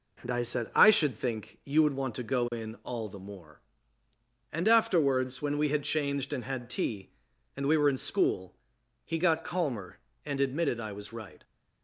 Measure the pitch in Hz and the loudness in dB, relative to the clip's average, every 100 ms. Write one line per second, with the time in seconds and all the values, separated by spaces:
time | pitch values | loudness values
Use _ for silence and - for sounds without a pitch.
0 | _ - 123 123 120 123 113 156 196 - | _ -12 -4 -2 0 0 0 6 6 6
1 | 147 110 127 110 - - - 147 151 135 | 2 0 -2 -2 -8 -18 0 4 4 2
2 | 135 123 117 127 120 117 110 113 - 120 | -2 -4 -2 0 0 -2 -6 -8 -6 -4
3 | 110 95 98 98 78 76 _ _ _ _ | -4 -6 -8 -10 -12 -20 _ _ _ _
4 | _ _ _ _ _ 151 185 233 - 175 | _ _ _ _ _ -2 4 4 4 2
5 | 139 131 131 - 147 147 151 147 - 156 | 4 2 -2 -4 -2 0 0 0 0 -2
6 | 143 143 127 135 113 131 117 - 156 104 | 0 -2 -4 -6 -4 -6 -4 -2 -2 -4
7 | - _ _ _ _ - 139 156 147 135 | -12 _ _ _ _ -6 0 2 2 2
8 | - 202 156 98 92 _ _ _ _ _ | 0 2 2 2 -6 _ _ _ _ _
9 | _ 165 170 160 - 180 151 113 90 - | _ 0 2 0 -2 -2 -2 -2 -8 -16
10 | _ _ 151 139 135 139 156 113 110 101 | _ _ -6 -2 -2 0 0 -2 -4 -6
11 | 101 113 98 76 _ _ _ _ | -8 -10 -10 -14 _ _ _ _